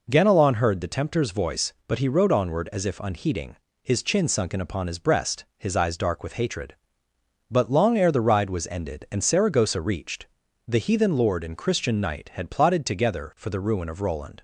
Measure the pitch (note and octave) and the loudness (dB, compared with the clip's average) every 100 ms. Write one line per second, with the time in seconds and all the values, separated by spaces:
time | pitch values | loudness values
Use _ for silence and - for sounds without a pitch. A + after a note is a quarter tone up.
0 | - C#3 G3+ F#3 D3 A2 A#2+ F#2 E2+ - | 2 4 6 6 6 4 2 2 -4 -4
1 | D3+ E3+ B2+ F#2+ E2 - - _ - A#2+ | -2 0 -2 0 -2 -2 -6 _ -6 -2
2 | C3 D3 G3+ B2 F2+ E2 E2 G#2 F#2+ - | 0 2 4 2 0 -4 -4 -4 -4 -4
3 | G2+ E2 E3 G2+ B1+ - _ _ - B2 | -8 -4 -4 -4 -6 -16 _ _ -2 -2
4 | - G#3 E3 - F2+ F#2+ F2+ G2 F2+ E2+ | 0 0 0 0 -2 -4 -4 -4 -4 -4
5 | D3+ A#2 - - - _ G2+ F#2 E2+ E2+ | 0 0 -2 -10 -14 _ -2 0 0 0
6 | F2+ E2+ E2+ - A#2+ - C#2 - _ _ | -4 -2 -8 -4 -6 -6 -12 -16 _ _
7 | _ _ _ _ _ A#2+ A2+ C#3+ G#3 A#3 | _ _ _ _ _ 0 2 2 4 4
8 | F3+ C#3 A2+ G#2 G2+ F2+ - F2+ D2+ C#2+ | 4 4 4 4 2 -4 -4 -6 -6 -10
9 | - G#2 - E3+ G#3+ C3+ A2 F#2+ E2 F2 | -6 -4 0 2 4 2 2 0 -2 -4
10 | - - - _ _ _ - A2+ D3 A3 | -6 -12 -14 _ _ _ -2 -2 2 2
11 | G#3+ C#3 A2+ F2 E2 E2 - F3 - G#2+ | 2 4 2 2 -4 -4 -2 -2 0 0
12 | F#2+ D2 - - F2 - D#3+ F3+ - F#2 | -2 -4 -10 -10 -8 2 2 2 -2 0
13 | A#2 F2 D2 _ G#2+ F#2+ G2+ G#2 E2 D#2+ | 0 -2 -10 _ -6 -4 -2 -2 -4 -4
14 | G2 D#2 D2 - | -2 -4 -8 -14